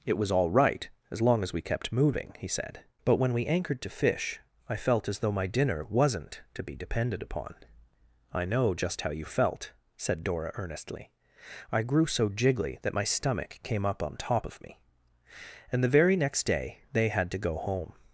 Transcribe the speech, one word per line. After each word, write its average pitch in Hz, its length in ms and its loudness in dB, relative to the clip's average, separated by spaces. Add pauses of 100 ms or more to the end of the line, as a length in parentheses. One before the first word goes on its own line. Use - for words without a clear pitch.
"It 101 140 0
was 98 140 0
all 92 180 4
right 120 400 2 (220)
as 113 100 -4
long 117 220 4
as 92 100 -4
we 85 80 -2
kept - 300 -4
moving," 135 480 0
he 98 80 -8
said, - 360 -6 (220)
"but 123 120 6
when 127 160 2
we 120 120 0
anchored 160 380 -2
to 90 60 -8
fish, - 500 0 (280)
I 117 80 -2
felt 113 320 0
as 101 120 -4
though 107 120 2
my 98 140 0
dinner 95 380 0
wasn't 117 580 0 (140)
to - 80 -6
be 71 120 -8
depended 117 460 -2
upon." - 320 -6 (800)
"I 90 120 0
know 110 280 2
just - 280 -2
how 87 100 -2
you 78 140 -4
felt," - 480 0 (240)
said 82 260 -2
Dora 82 320 -2
earnestly. - 560 -10 (600)
"I 113 120 2
grew 147 240 4
so 113 220 2
jiggly 104 520 2
that - 140 -2
my 101 80 2
stomach - 580 -2
came 104 240 -2
up 101 160 -2
on 76 160 -4
top - 300 0
of - 160 -12
me." - 180 -18 (920)
And 127 140 2
the 127 120 4
very 180 200 6
next 147 280 -2
day 69 360 -2 (140)
they 113 160 4
had 90 220 0
to 95 140 -4
go 80 120 0
home. 92 340 -4 (220)